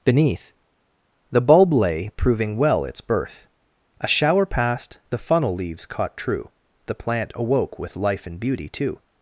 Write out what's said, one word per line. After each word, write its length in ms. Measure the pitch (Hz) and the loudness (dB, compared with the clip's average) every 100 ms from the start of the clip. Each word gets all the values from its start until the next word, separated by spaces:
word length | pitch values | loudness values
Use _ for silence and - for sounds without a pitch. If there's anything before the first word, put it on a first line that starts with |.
Beneath, 500 | - 127 156 85 - _ _ _ _ _ _ _ _ | 4 4 2 0 -10 _ _ _ _ _ _ _ _
the 120 | 123 | 0
bulb 320 | 123 160 190 | 6 6 8
lay 360 | 139 95 80 107 - | 4 2 0 -6 0
proving 400 | 127 113 107 107 | 0 2 -2 0
well 280 | 147 95 | 0 0
its 160 | 67 - | -2 -8
birth 480 | - 107 65 - _ _ _ _ _ _ | -2 -2 -2 -12 _ _ _ _ _ _
A 60 | - | -2
shower 400 | - 151 190 190 | 0 2 2 0
passed, 540 | - 120 120 - - _ | 0 -2 -2 -8 -18 _
the 80 | 120 | -8
funnel 380 | - 165 127 | 0 2 2
leaves 320 | 90 87 82 - | -2 -6 -8 -10
caught 280 | - 98 | -6 -6
true 360 | - - 87 - _ _ _ | -4 -4 -4 -6 _ _ _
The 100 | - | -10
plant 380 | 110 - 117 104 | -8 -4 -4 -6
awoke 440 | - 113 135 92 - | -6 -2 0 -2 -6
with 180 | 82 87 | -10 -4
life 300 | 101 98 90 | -4 -4 -8
and 120 | 85 | -8
beauty 300 | 120 117 76 | -6 -6 -8
too. 320 | - 123 - _ _ | -6 -6 -6 _ _